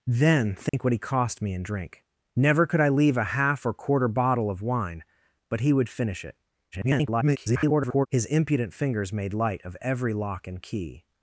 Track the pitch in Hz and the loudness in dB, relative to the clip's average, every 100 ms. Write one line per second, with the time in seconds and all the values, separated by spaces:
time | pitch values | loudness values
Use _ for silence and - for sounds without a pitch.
0 | - 120 151 156 110 95 - 131 127 117 | 0 4 4 4 2 -2 -4 -2 0 -2
1 | - 135 120 - 104 92 90 104 82 - | 0 -2 -2 -2 -4 -4 -4 -6 -8 -16
2 | _ _ _ - 143 151 165 170 147 139 | _ _ _ 0 2 4 2 4 4 6
3 | 147 123 104 131 139 139 120 104 - 139 | 4 4 -2 0 0 0 -4 -4 0 2
4 | 123 113 127 120 104 92 110 123 92 80 | 2 2 2 2 0 -2 -2 -2 -2 -8
5 | - _ _ _ _ 113 135 139 117 - | -16 _ _ _ _ -2 2 2 0 -2
6 | 113 90 - - _ _ _ 90 113 139 | -4 -4 -12 -18 _ _ _ -6 0 0
7 | 135 117 147 139 101 123 147 151 123 135 | 0 2 2 0 0 0 2 2 0 0
8 | 135 127 107 156 151 143 110 - 143 110 | 0 -2 0 0 0 0 -2 -4 -2 -2
9 | 95 104 98 107 113 95 90 90 127 127 | -2 -4 -4 -2 -2 -4 -10 -8 -6 -2
10 | 123 104 104 92 - 92 - 110 85 - | -2 -2 -4 -6 -10 -12 -8 -8 -8 -12
11 | _ _ | _ _